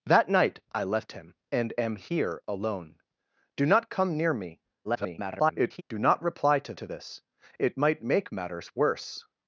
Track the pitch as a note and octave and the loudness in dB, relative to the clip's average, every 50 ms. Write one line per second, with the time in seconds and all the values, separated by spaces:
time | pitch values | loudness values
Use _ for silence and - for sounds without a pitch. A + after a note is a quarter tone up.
0 | _ - D#3 G#3+ - - G3 F#3+ D3 G2+ - - _ _ - A2 G2+ F#2+ G#2 A2 | _ 6 6 6 6 6 4 4 4 2 0 -6 _ _ -4 -4 -2 0 0 -2
1 | - - - G2 D#2+ E2 - _ _ _ - B2+ A#2 A2+ - - A#2 A2+ G#2+ G#2 | -2 -4 -14 -14 -14 -16 -20 _ _ _ -2 -2 -2 0 -2 -2 -2 -2 -4 -6
2 | - - E3+ E3 A#2+ F2+ E2 - _ - G#2 F#2+ G#2 A2 G#2 F#2 E2+ D#2 - _ | -6 -4 -2 0 0 0 -2 -6 _ -6 -4 -2 -2 -2 -2 -4 -6 -10 -18 _
3 | _ _ _ _ _ _ _ _ _ _ _ - C#3+ D3 F#3+ A3+ - _ - - | _ _ _ _ _ _ _ _ _ _ _ 0 4 6 4 4 4 _ -2 0
4 | F#3+ F#3 D#3+ D3+ E3 E3 D3 A2 F#2+ E2+ E2 _ _ _ _ _ _ G#2 A#2+ - | 0 0 0 0 0 0 0 -2 -4 -8 -10 _ _ _ _ _ _ -4 -2 -2
5 | G2+ F#2 E2 - G2+ F#2+ - - D3+ D#3 - - B2+ G#2+ - - - _ A2+ G#2+ | -2 -6 -4 -6 -6 -6 0 2 2 2 4 2 0 0 0 -12 -10 _ -4 0
6 | A2+ C#3+ F3 - D#3+ E3+ E3 - - D3 D3 C#3+ - - G2 - A2+ F2 E2+ D#2 | 2 2 2 2 0 -4 -4 0 2 2 2 2 0 -6 -10 -10 -8 -10 -10 -10
7 | - - - - _ _ _ _ - - - - - B2 - C3 C#3+ D3+ D#3+ - | -10 -14 -16 -18 _ _ _ _ -20 -20 -4 -2 -2 0 0 2 2 2 0 0
8 | A2 A#2 D3 G3+ G3 - G#2+ F#2+ F2+ F2 F2 E2+ E2+ - _ A#2+ D3 C#3+ D#2+ - | -2 0 0 0 0 -2 -8 -6 -6 -6 -6 -8 -10 -8 _ 0 0 0 0 -2
9 | - - - - - _ _ _ _ | -8 -12 -14 -14 -16 _ _ _ _